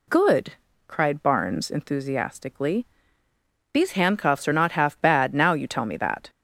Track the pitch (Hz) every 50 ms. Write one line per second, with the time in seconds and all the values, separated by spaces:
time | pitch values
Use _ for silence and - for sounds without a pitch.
0 | _ _ - 330 403 403 190 127 - - - _ _ _ _ _ _ - - -
1 | 160 147 143 147 - 143 135 101 85 92 - - - - - 151 - - 143 139
2 | 135 139 135 127 98 - - - - 135 _ _ 139 147 185 233 247 _ _ _
3 | _ _ _ _ _ _ _ _ _ _ _ _ _ _ - 285 359 370 - 190
4 | 175 185 208 202 - 151 139 - - 151 147 156 165 170 - 160 147 147 - _
5 | - 165 160 139 131 131 - 143 151 175 170 143 131 - - 135 117 110 80 -
6 | 107 - - - - - _ _